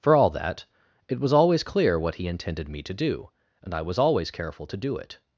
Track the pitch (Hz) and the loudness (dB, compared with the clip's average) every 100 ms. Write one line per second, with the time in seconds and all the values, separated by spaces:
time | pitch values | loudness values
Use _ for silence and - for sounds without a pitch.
0 | 143 151 101 78 82 - - _ _ _ | 6 6 6 2 -4 -6 -12 _ _ _
1 | - 123 135 147 170 165 - 202 143 82 | -8 -2 4 4 6 2 0 0 2 2
2 | 82 - 87 85 - 80 76 76 - 95 | -2 -2 -4 -4 -4 -6 -6 -10 -10 -4
3 | 156 73 58 _ _ _ 98 82 80 92 | -2 -4 -8 _ _ _ -8 -6 -2 2
4 | 147 123 80 - 80 - 76 104 135 113 | 2 2 -2 -6 -10 -10 -10 -8 -6 -6
5 | - - _ | -10 -20 _